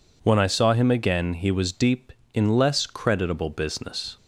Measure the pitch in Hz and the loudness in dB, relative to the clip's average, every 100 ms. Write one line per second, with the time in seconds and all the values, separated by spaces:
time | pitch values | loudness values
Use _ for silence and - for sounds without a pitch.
0 | _ _ 117 107 95 - 117 113 123 123 | _ _ 2 2 2 2 2 4 2 2
1 | 104 90 87 85 98 95 92 - 123 127 | 0 0 -2 -2 -2 0 -2 0 0 0
2 | - - _ 113 107 113 139 143 - - | -6 -20 _ -2 2 2 2 0 -6 -4
3 | - 98 87 82 80 73 78 - - - | -2 0 -2 -4 -6 -4 -6 -6 -12 -12
4 | - - | -14 -16